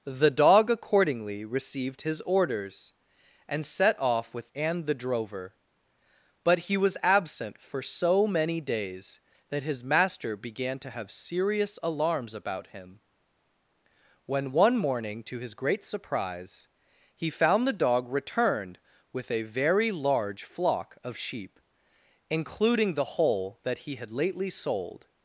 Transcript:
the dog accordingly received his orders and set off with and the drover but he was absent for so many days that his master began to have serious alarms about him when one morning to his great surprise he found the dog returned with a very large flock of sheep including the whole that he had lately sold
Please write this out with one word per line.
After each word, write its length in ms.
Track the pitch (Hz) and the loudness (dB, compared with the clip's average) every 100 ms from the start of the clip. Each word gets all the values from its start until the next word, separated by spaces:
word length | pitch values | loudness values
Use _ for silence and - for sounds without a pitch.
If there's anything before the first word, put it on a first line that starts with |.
the 280 | - 131 151 | -10 4 4
dog 400 | 135 151 202 220 | 8 10 10 8
accordingly 720 | 226 - 202 180 120 104 104 | -2 4 4 4 0 -4 -6
received 560 | 107 127 - 139 127 131 | -4 -2 -2 -4 -4 -4
his 200 | 156 160 | -6 -4
orders 720 | - 190 170 110 98 - - _ _ _ _ _ - | 0 2 2 0 -4 -10 -16 _ _ _ _ _ -6
and 160 | 151 | -4
set 360 | 147 - 190 - | -4 2 2 4
off 340 | 131 117 117 | 0 0 -2
with 160 | 120 - | -10 -10
and 320 | 139 156 175 151 | -6 -4 -2 -2
the 80 | |
drover 640 | 135 127 120 107 101 92 _ _ _ _ _ _ _ _ _ | -4 -2 -2 -2 -8 -12 _ _ _ _ _ _ _ _ _
but 260 | 170 180 - | 2 2 2
he 80 | 196 | 2
was 180 | 190 185 | 2 2
absent 580 | 175 196 165 - 110 - | 2 2 2 -6 -8 -10
for 220 | - 135 | -8 -6
so 460 | - - 170 190 214 | -2 0 4 4 4
many 320 | 175 160 165 | 2 0 -2
days 600 | 135 113 98 92 - - _ _ _ | -2 -2 -2 -8 -12 -16 _ _ _
that 140 | 143 | -6
his 200 | 139 131 | -4 -6
master 520 | 123 156 185 - 120 104 | 2 2 2 0 -6 -6
began 420 | 117 110 127 131 | -8 -6 -4 -4
to 140 | 131 | -8
have 180 | 120 107 | -10 -8
serious 720 | - - 175 196 208 202 - | -6 -4 -2 0 0 -2 -2
alarms 540 | 165 151 160 160 117 104 | -4 0 0 0 -4 -8
about 320 | 104 95 92 | -6 -6 -8
him 320 | 98 92 95 _ _ _ _ _ _ _ _ _ _ _ _ - | -16 -16 -20 _ _ _ _ _ _ _ _ _ _ _ _ -4
when 260 | 139 139 | -2 0
one 260 | 139 214 247 | 4 4 4
morning 460 | 156 123 110 107 | 0 -2 -4 -8
to 160 | - 120 | -8 -8
his 160 | 120 104 | -8 -4
great 280 | 135 208 | -2 -2
surprise 840 | - 202 - 131 95 90 92 - - _ _ _ _ _ | -4 -8 -4 -2 -2 -6 -12 -16 -18 _ _ _ _ _
he 160 | 165 | -6
found 340 | - 160 208 254 | 2 4 6 2
the 60 | |
dog 360 | 202 135 123 123 | 2 2 2 0
returned 680 | 139 - - 233 123 92 90 _ _ _ | -4 -2 2 2 2 -6 -14 _ _ _
with 200 | 127 - | -10 -2
a 100 | 117 | -4
very 480 | 110 117 147 196 226 | -2 0 2 4 2
large 540 | 185 139 135 104 101 | 0 0 0 0 -8
flock 540 | - - 175 101 90 - | -14 -2 0 0 -6 -10
of 160 | 127 117 | -10 -8
sheep 400 | - 120 95 _ _ _ _ _ _ _ _ | -8 -8 -10 _ _ _ _ _ _ _ _
including 640 | 160 156 - 220 233 208 | -4 -4 0 2 4 2
the 220 | 147 131 - | 0 -2 2
whole 440 | 151 101 95 107 | 2 2 -2 -6
that 160 | 127 123 - | -6 -6 -8
he 60 | 127 | -10
had 160 | 113 | -6
lately 400 | 117 175 175 190 | -2 -2 -2 -4
sold 560 | - 151 104 90 95 - _ | -2 -2 -2 -4 -12 -20 _